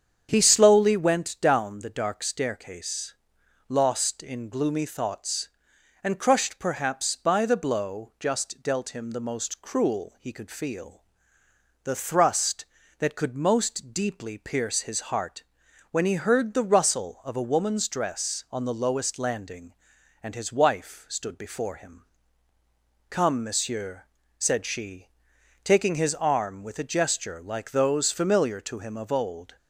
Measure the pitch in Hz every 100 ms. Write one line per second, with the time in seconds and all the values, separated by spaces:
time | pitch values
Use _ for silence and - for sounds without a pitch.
0 | _ _ - 220 - - 214 208 208 208
1 | 165 170 165 - 160 131 104 104 110 110
2 | 107 101 - - 127 104 - 90 - -
3 | - _ _ _ _ _ _ 135 135 123
4 | - - 143 123 113 127 147 151 151 -
5 | 110 98 - - - _ _ _ _ _
6 | 196 190 - 262 - - 185 147 135 131
7 | - - 165 190 220 240 147 113 98 101
8 | 113 _ 143 135 - - - 131 127 123
9 | 117 120 120 117 - - - 262 185 104
10 | 87 _ 131 117 110 - 147 98 78 -
11 | _ _ _ _ _ _ _ _ - 131
12 | - 170 160 - - - - _ _ _
13 | 151 - 147 127 165 226 - - 131 110
14 | 202 - 110 107 - 139 113 - - 107
15 | - 117 87 - _ _ _ _ _ 165
16 | 185 185 175 247 226 254 208 196 160 127
17 | 90 - 139 123 120 151 208 214 - 131
18 | 104 80 - - - 127 123 113 123 131
19 | 127 - 123 113 92 87 87 _ _ _
20 | _ _ 110 117 107 120 147 98 - -
21 | - - 110 92 104 - 110 80 92 87
22 | _ _ _ _ _ _ _ _ _ _
23 | _ - 170 131 110 - - 113 98 92
24 | _ _ _ _ - 123 - - 104 92
25 | _ _ _ _ _ _ - 196 202 156
26 | 160 - 160 135 101 98 104 107 143 170
27 | 165 - 104 85 87 113 - 135 135 147
28 | 143 - 175 202 135 101 - 113 110 107
29 | 107 139 104 85 87 _